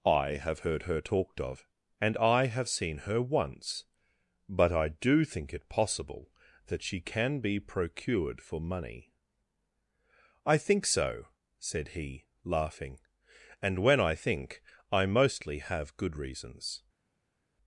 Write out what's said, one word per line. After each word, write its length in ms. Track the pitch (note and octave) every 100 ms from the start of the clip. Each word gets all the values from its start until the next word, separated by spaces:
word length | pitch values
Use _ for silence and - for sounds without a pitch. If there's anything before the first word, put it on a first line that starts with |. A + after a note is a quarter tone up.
"I 320 | G2 D2+ C#2 D2
have 220 | D#2+ D#2+
heard 260 | F2 D#2
her 180 | - D#2+
talked 400 | - G2 F#2 -
of 240 | C2 C2 _ _ _ _
and 180 | G#2+ A2
I 300 | A2+ A#2+ C3+
have 220 | A#2 A#2+
seen 300 | - F2 D2+
her 240 | - A2+
once, 640 | B2 D3 D2 - - - - _ _ _ _ _ -
but 240 | F#2 F2
I 180 | E2 D#2
do 340 | D#2 A#2 D3+
think 280 | D#3 - D2
it 140 | E2+ _
possible 640 | - A2 - C#2+ - - _ - _ -
that 140 | F2
she 180 | - F#2+
can 400 | - A2+ B2 D3
be 200 | G#2+ G2+
procured 800 | - F#2+ E2+ - - A2+ C#2+ A#1+
for 180 | - D#2+
money." 520 | E2 F2+ C2 A#1 - _ _ _ _ _ _ _ _ _ _ _ _ _ -
"I 120 | D#3
think 280 | - G3+ -
so," 420 | - C2+ A1+ - _ _ _
said 320 | - E2 C#2+
he, 360 | F2+ C#2+ C2 _ _
laughing, 560 | E2+ E2 D#2 - C2+ C2+ _ _ _ - - -
"and 200 | G2+ F#2
when 180 | A2 C#3
I 140 | F2
think 480 | D#2+ C3 D#2+ B1+ - - - _
I 140 | G2 F#2+
mostly 520 | A2 C3+ - - D2
have 380 | - F2 D2 -
good 180 | F#2+
reasons." 680 | D2+ C2+ B1+ A#1 - - - _ _ _ _ _ _ _ _